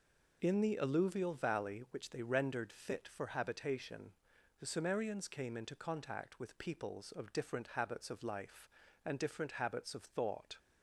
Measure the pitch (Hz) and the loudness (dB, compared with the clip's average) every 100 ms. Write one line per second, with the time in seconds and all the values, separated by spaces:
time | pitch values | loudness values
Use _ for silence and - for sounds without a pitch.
0 | _ _ _ _ 175 196 214 208 139 151 | _ _ _ _ 4 6 6 4 4 6
1 | 190 190 175 147 127 107 101 104 127 135 | 4 2 0 2 4 4 2 -4 -6 -8
2 | - 135 117 127 139 127 110 - - - | -6 -6 4 6 6 0 -4 -6 -4 -4
3 | - - 131 135 120 117 147 131 - 113 | -4 -6 -2 0 0 0 0 0 -2 -10
4 | 101 - _ - _ _ 139 165 165 202 | -12 -18 _ -20 _ _ -2 0 2 2
5 | 220 202 - - 127 113 113 - - 160 | 0 -2 -6 -4 -2 -2 -6 -6 -4 -4
6 | - 107 - - 123 - - 151 104 98 | -4 -6 -6 -8 -10 -6 -6 -4 -4 -4
7 | - - 110 - - 127 113 - 117 117 | -8 -10 -2 -2 -2 -4 -2 -2 0 -2
8 | - 117 117 101 98 - - - - - | -6 -4 -4 -4 -8 -14 -20 -20 -20 -10
9 | - 139 151 - 151 - 120 123 - 110 | -4 0 -2 -2 -6 0 0 0 -6 -10
10 | - - 113 98 - - _ _ | -4 0 0 0 -8 -16 _ _